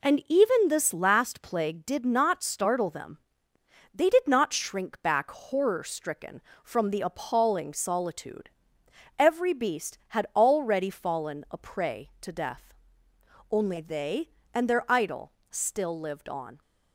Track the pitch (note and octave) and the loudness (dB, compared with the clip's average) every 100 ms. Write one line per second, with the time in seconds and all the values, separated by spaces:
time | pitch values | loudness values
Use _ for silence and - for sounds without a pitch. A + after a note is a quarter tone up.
0 | C#4+ C#4+ - E4+ G#4+ B4+ F#4 D4+ - E3+ | 4 2 4 6 6 6 4 2 0 0
1 | F#3 G#3+ B3 - - F3 D#3 E3 D#3 C#4 | 4 4 2 -8 -6 -2 -2 -4 -6 -2
2 | B3 A#3+ D#4 F4+ - - G3+ B3 F#3+ D3 | 0 2 2 0 -6 -2 0 0 -2 -6
3 | D3+ D#3+ _ _ _ _ _ - _ - | -14 -18 _ _ _ _ _ -20 _ 0
4 | F#4 B4+ D#4 B3+ D4 - - G3 F#3 - | 4 4 6 4 4 -2 -6 -8 -8 -4
5 | E3 C#3+ - - - C4+ C4+ F3 - - | 0 0 -2 -16 -6 -2 0 -2 -8 -10
6 | F3+ D3+ - - _ - - A#3+ G3+ G3+ | -10 -10 -12 -18 _ -20 -4 -2 0 -2
7 | F3+ - - A#3 A3+ F#3+ D3 - - F3+ | -4 -8 -2 2 2 0 -6 -8 -4 -2
8 | F3 - - - - _ _ _ _ _ | -4 -8 -14 -16 -18 _ _ _ _ _
9 | - - D4+ D#4+ F4+ C#4 A3 D#3 - - | -20 4 4 4 -2 0 -4 -4 -10 -14
10 | _ A3+ F#3+ - A#3+ D4+ B3 G3 F#3+ - | _ -4 -2 4 6 6 2 0 0 -6
11 | F3+ E3 D3+ D3 - - - - E3 G#2+ | -4 -4 -4 -10 -12 -16 -12 -4 -4 -6
12 | C3+ _ - E3 C#3+ B2 _ _ _ _ | -14 _ -12 -8 -8 -8 _ _ _ _
13 | _ _ _ - _ G#3+ G#3 E3+ D#3+ D#3 | _ _ _ -20 _ -2 -2 -4 -6 -6
14 | C#3+ A#3 E4 _ _ A#3+ A#3+ A#3+ A#3+ B3 | -4 -4 -6 _ _ -2 0 0 2 0
15 | F#3+ C#3+ - _ _ - - - F3 E3 | 0 -6 -12 _ _ -8 -6 -4 -6 -6
16 | D#3 C#3+ - C#3+ A#2+ C3+ _ _ _ | -8 -10 -10 -10 -12 -18 _ _ _